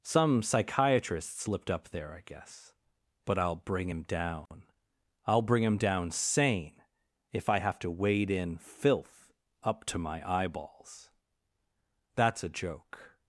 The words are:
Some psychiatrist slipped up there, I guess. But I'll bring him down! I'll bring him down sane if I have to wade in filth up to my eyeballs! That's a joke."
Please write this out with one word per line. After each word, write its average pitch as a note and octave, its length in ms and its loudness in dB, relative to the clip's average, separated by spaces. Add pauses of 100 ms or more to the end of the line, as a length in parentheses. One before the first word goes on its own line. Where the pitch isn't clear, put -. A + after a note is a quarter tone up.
Some D#3 380 4
psychiatrist A#2+ 960 0
slipped G2+ 300 -4
up F2 200 -4
there, D2+ 240 -8
I E2+ 80 -16
guess. - 520 -18 (500)
But G2+ 140 0
I'll F2+ 180 0
bring F#2 340 -4
him E2 160 -6
down! E2 640 -6 (600)
I'll A2+ 160 4
bring A2+ 200 2
him G#2+ 160 4
down F#2 340 0
sane G#2+ 720 0 (500)
if - 180 -2
I G2+ 100 4
have F#2 200 -2
to F2 120 -4
wade G2+ 380 2
in F2 280 -2
filth - 760 -2 (300)
up A2 240 -2
to - 120 -4
my D#2+ 300 -6
eyeballs! F2 840 -4 (1040)
That's A#2 280 2
a F2 60 -6
joke." - 640 -10 (160)